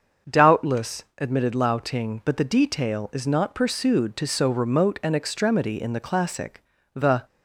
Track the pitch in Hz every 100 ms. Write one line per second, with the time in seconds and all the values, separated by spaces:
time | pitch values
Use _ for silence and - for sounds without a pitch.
0 | _ _ - 151 151 170 151 123 113 -
1 | - - 135 131 123 127 123 117 - 123
2 | 113 110 - 143 135 240 285 - 120 107
3 | 107 131 131 147 196 - 247 - 262 202
4 | 113 - 143 - 135 123 120 135 196 196
5 | 160 151 - - 214 220 113 107 117 117
6 | - 185 175 - - - _ _ _ 139
7 | 147 123 - _